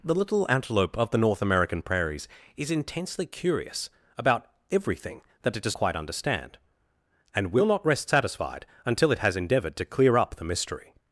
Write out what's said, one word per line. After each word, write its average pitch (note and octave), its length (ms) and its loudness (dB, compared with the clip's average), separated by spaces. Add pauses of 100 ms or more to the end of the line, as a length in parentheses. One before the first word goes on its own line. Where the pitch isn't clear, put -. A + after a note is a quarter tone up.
The E3 120 -2
little G3 340 0
antelope A2+ 480 0
of A2+ 140 0
the A2+ 80 2
North A2 240 2
American F#2 400 2
prairies E2 440 -2 (300)
is D3 140 -6
intensely E3 560 -4
curious - 640 -4 (280)
about B2 300 2 (240)
everything - 500 -4 (220)
that A2+ 120 0
it G#2+ 60 -6
does G#2 160 -2
quite F2 240 0
understand, D#2 600 -6 (800)
and G2 160 -2
will B2+ 140 4
not G#3 200 0
rest D3+ 240 0
satisfied D2 560 0 (200)
until B2+ 260 2
it A2+ 80 2
has G2 160 2
endeavoured F2+ 420 0
to - 80 -4
clear C3 320 4
up - 200 0
the E2+ 80 -12
mystery. - 480 -6 (180)